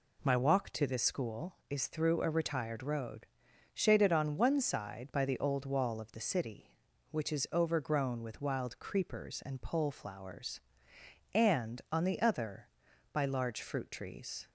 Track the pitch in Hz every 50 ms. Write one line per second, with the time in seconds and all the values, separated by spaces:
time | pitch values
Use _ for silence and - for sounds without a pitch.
0 | _ _ _ _ - 143 127 123 127 143 175 202 - - - - 147 123 131 120
1 | - - - - 127 117 110 113 147 185 - _ _ _ 143 139 - - - 156
2 | 160 165 170 170 - 165 151 160 156 - 147 131 117 113 113 110 127 139 151 147
3 | 131 117 113 110 - _ _ _ _ _ _ - _ _ _ - - 214 214 202
4 | 208 185 175 156 151 151 147 156 226 262 285 285 247 - - 113 104 104 104 113
5 | 127 139 - 143 135 131 131 - - 143 139 139 135 135 139 135 131 120 113 110
6 | 110 - - 117 - - - 185 147 120 104 - - - _ _ _ _ _ _
7 | _ _ - 156 147 - 156 143 - - - 170 170 160 165 160 135 - 151 147
8 | 135 127 120 117 117 113 - - 143 143 135 131 127 123 - _ - - - 196
9 | 180 - - 104 73 69 - - - 139 135 131 - - - 165 156 147 139 -
10 | - 101 95 98 95 95 - - - - - - _ _ _ _ _ _ - -
11 | - - - _ _ _ - 220 233 214 165 127 113 110 117 - - _ - 160
12 | 170 185 185 - - 233 196 - 113 104 98 110 - _ _ _ _ _ _ _
13 | _ _ - 151 143 139 135 131 127 123 110 - - - - 131 - _ - -
14 | 104 92 - 120 - - - - - _